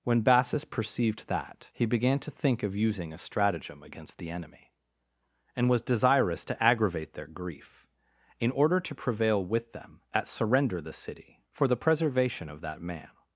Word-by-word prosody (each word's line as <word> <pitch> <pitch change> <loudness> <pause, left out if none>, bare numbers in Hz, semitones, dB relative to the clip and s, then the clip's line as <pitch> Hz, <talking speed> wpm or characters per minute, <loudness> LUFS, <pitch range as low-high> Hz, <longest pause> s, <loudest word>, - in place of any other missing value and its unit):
When 120 -1 +3
Bassus 125 +5 +4
perceived 110 -3 -2
that, - - -5
he 120 - +1
began 120 +4 +2
to 150 - -9
think 130 -8 0
of 100 -1 -2
using 100 -6 -1
a - - -12
stratagem 100 -6 -2
against - - -14
the 85 - -8
enemy, 85 -1 -11 0.8
and 125 0 +2
was 125 -2 +3
desirous 125 - +3
to - - -3
aggravate 110 -9 +3
their 75 - -9
grief, 85 -2 -11 0.5
in 115 - +2
order 155 +7 +4
to 175 -5 -7
prevail 110 -6 +1
with 115 +4 -2
them - - -15
at - - 0
surrender 115 -5 +1
the - - -10
city - - -12
for 140 - +2
the 125 -1 +2
preservation 130 - +1
of 75 +1 -13
that 75 -2 -7
man. 85 -2 -8
115 Hz, 170 wpm, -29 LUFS, 90-125 Hz, 0.8 s, Bassus